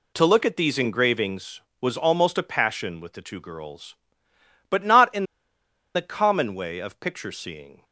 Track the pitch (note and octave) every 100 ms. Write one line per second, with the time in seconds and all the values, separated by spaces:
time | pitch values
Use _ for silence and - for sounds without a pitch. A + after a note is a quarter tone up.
0 | _ - E3 A3+ A#3 - D#3+ C3+ A#2+ A2
1 | B2 A2+ G2 F#2+ - - _ _ B2+ A#2
2 | E3 F3 F3 F#3 - - A2+ - G2+ E2
3 | E2+ - - F#2+ F2 E2 D#2 C#2+ - -
4 | _ _ _ _ _ _ _ F#3+ G#3 A#3
5 | B3 G3+ G3 _ _ _ _ _ _ F3
6 | E3+ - G#3 F#3+ A#2 F#2+ F2 F2 G#2 -
7 | F3+ - G#2 - F#2 D#2 C#2+ B1+ _